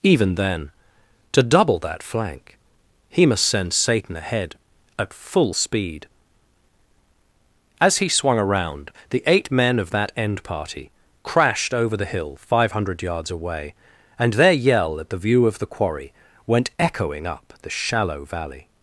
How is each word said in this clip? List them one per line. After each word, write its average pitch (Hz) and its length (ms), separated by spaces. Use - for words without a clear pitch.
Even 110 320
then, 87 360
to 131 120
double 151 360
that 80 220
flank, - 560
he 175 160
must 120 200
send 92 280
Satan 110 420
ahead 85 400
at - 160
full 131 400
speed. 87 560
As 190 160
he 190 100
swung 131 320
around, 87 520
the - 180
eight 180 240
men 123 260
of 95 140
that 107 240
end 104 280
party 76 480
crashed - 500
over 117 240
the 98 80
hill 76 360
five 117 300
hundred 95 320
yards 85 260
away, 82 440
and 120 180
their 170 180
yell 113 460
at 78 100
the 98 80
view 113 280
of 110 140
the - 80
quarry 76 460
went 120 320
echoing 82 480
up - 340
the - 80
shallow 85 540
valley. 71 460